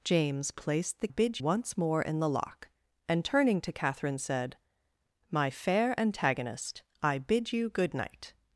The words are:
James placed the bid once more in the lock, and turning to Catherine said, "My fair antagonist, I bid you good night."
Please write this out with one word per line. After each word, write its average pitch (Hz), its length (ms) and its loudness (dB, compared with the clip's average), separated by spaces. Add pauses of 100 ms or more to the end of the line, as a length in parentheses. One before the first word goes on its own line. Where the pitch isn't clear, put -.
James 143 480 2
placed - 480 -2
the 220 80 -2
bid 233 340 0
once 180 400 -2
more 160 260 2
in 156 180 -2
the 156 80 2
lock, - 400 -4 (400)
and 170 160 2
turning 254 360 4
to 156 120 -8
Catherine 139 460 -2
said, 131 380 -4 (760)
"My 147 200 2
fair 220 480 0
antagonist, 135 840 -2 (200)
I 143 160 2
bid 226 340 0
you 233 160 0
good 180 260 0
night." - 400 -6 (200)